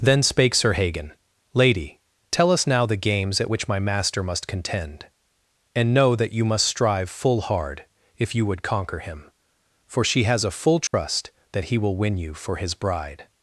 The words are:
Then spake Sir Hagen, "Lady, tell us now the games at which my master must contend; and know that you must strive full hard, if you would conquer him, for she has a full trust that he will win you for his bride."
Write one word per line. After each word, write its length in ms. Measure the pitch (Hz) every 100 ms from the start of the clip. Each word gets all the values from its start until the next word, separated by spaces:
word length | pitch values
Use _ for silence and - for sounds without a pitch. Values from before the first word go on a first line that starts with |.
Then 200 | 117 139
spake 320 | 135 - 127
Sir 180 | - 113
Hagen, 400 | 98 92 80 76 - _ _ _
"Lady, 460 | 123 127 95 73 - _ _ _
tell 180 | - 175
us 160 | 180
now 220 | - 123 117
the 80 |
games 440 | 104 104 104 95 98
at 120 | 101
which 180 | 113 -
my 140 | 98
master 420 | 101 101 - -
must 240 | 92 87 -
contend; 600 | 95 - 98 80 76 - _ _ _ _ _ _
and 180 | 120 117
know 220 | 127 135
that 160 | 117 113
you 140 | 113
must 220 | 110 110 -
strive 420 | - 117 98 92
full 320 | - 135 117
hard, 420 | - 98 71 69 - _ _ _
if 160 | 117
you 120 | 117
would 180 | 104 92
conquer 360 | - 107 90 82
him, 300 | - 78 - _ _ _ _ _ _
for 180 | -
she 180 | 113 135
has 220 | 110 120
a 60 | 101
full 280 | - 156 165
trust 520 | - 101 76 - - _ _
that 140 | 101
he 120 | 87 120
will 200 | 104 92
win 200 | 107 95
you 160 | 80
for 240 | 76 - 87
his 180 | 90
bride." 500 | - 98 87 73 73 - _